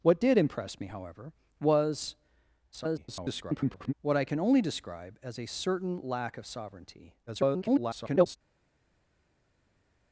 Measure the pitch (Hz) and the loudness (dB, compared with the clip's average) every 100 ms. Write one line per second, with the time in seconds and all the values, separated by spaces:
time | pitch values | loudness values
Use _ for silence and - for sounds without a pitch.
0 | 165 170 247 233 147 - 95 - 95 101 | 6 6 6 6 4 0 -10 -10 -10 -10
1 | 90 95 131 _ _ _ 147 151 151 147 | -10 -12 -16 _ _ _ 4 4 4 -2
2 | - - _ _ _ _ _ - 160 160 | -8 -14 _ _ _ _ _ -8 -4 -4
3 | - - 90 - - - 135 - - - | -6 -8 -6 -8 -8 -4 -4 -4 -8 -6
4 | 147 143 135 147 202 269 180 - - 85 | 0 0 0 -2 4 4 2 -6 -10 -12
5 | 90 104 127 117 117 - 190 185 185 180 | -14 -12 -12 -10 -10 -4 -2 -2 -2 -6
6 | 127 123 120 - 107 123 104 95 82 - | -4 -4 -6 -8 -12 -12 -12 -14 -20 -20
7 | 85 _ - 110 139 139 208 262 117 113 | -20 _ -12 2 2 2 2 2 2 -6
8 | 113 139 175 - _ _ _ _ _ _ | 0 4 4 2 _ _ _ _ _ _
9 | _ _ _ _ _ _ _ _ _ _ | _ _ _ _ _ _ _ _ _ _
10 | _ | _